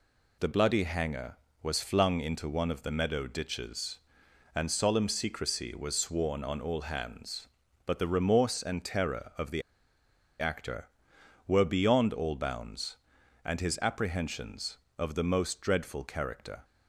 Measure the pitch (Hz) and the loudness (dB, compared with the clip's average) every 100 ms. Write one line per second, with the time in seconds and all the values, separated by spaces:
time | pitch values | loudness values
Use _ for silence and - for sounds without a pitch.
0 | _ _ _ _ 87 98 107 113 87 85 | _ _ _ _ 0 4 6 4 0 0
1 | 80 69 62 - _ _ - - - 98 | 0 -2 -8 -14 _ _ -2 -2 2 6
2 | 95 87 76 82 78 78 85 78 76 76 | 6 4 0 -4 -2 0 0 -2 -4 -2
3 | 80 76 65 80 76 - 57 - - - | 0 -2 -4 -6 -4 -6 -6 -6 -8 -10
4 | _ _ - - - 80 80 - 104 110 | _ _ -20 -20 -6 -4 -2 2 4 4
5 | 101 - 107 - - - 60 - 73 - | 2 0 -4 -2 -4 -4 -6 -6 -4 -2
6 | - 82 80 71 65 73 71 82 76 73 | 0 0 0 0 -4 -4 -2 -4 -2 -4
7 | 60 58 - - - _ _ _ - 87 | -6 -10 -10 -10 -12 _ _ _ -4 0
8 | 87 90 92 113 - - 92 90 - 101 | 2 4 8 6 6 0 -4 -4 -2 0
9 | 87 60 - - 76 78 - _ _ _ | 0 -2 -8 -8 -4 -4 -6 _ _ _
10 | _ _ _ - 80 - - 58 - _ | _ _ _ -4 -4 -4 -8 -8 -10 _
11 | _ - - - - 98 90 95 101 127 | _ -20 -20 -16 2 4 4 4 6 6
12 | 113 - 80 71 69 60 57 52 - - | 4 0 -4 -2 -4 -4 -10 -10 -10 -12
13 | _ _ _ _ - 85 87 - 110 - | _ _ _ _ -6 -2 -2 0 -2 -2
14 | 101 90 78 - 57 50 - - _ - | -2 -2 -4 -6 -10 -8 -10 -10 _ -6
15 | 82 78 85 90 87 - - 92 - 73 | -4 0 2 2 0 -4 2 2 2 -8
16 | 67 82 67 - - 50 - _ | -6 -4 -4 -6 -12 -14 -16 _